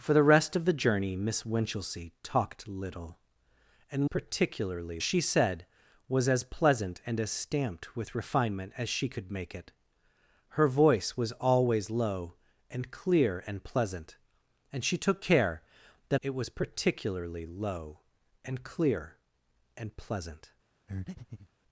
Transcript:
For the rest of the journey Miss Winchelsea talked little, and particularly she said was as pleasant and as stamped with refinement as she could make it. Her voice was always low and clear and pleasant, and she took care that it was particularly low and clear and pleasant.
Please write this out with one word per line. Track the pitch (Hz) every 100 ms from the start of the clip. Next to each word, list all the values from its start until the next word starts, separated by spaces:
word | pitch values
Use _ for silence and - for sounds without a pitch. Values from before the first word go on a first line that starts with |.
For | -
the | 151
rest | 147 151 -
of | 180
the | 165
journey | 147 123 104 98
Miss | 92 107 -
Winchelsea | 113 113 110 104 92 - 85 _
talked | - 127 101 - -
little, | 95 95 85 85 85 _ _ _ _ _ _ _
and | 135
particularly | 143 - - - - - 98 87 85 82
she | - 185
said | - 165 110 87 - _ _ _ _
was | 131 127
as | 127
pleasant | - - 160 127 95 87
and | - 113
as | 107
stamped | - - 147 131 85 - -
with | 107
refinement | 120 - 143 120 95 95 -
as | 143
she | - 127
could | - 95
make | 98 87 92
it. | - _ _ _ _ _ _ _ _
Her | - 151
voice | 131 156 110 - -
was | 113
always | - 131 127 123 110 98
low | 117 110 95 85 - _ _ _
and | 127 123
clear | - - 175 117 90
and | - 101
pleasant, | - 131 107 90 78 - _ _ _ _ _
and | 139
she | - 175
took | - 190
care | - 160 95 80 _ _ - _ _
that | 139
it | 135
was | 131 120
particularly | - - - 185 - 110 92 87 85
low | 82 90 104 90 78 76 _ _ _ _
and | - 131
clear | - - 156 95 78 _ _ _ _ _ _ -
and | 110
pleasant. | - - 104 80 78 - _ _ _ _ 95 95 185 120 110 101 _ _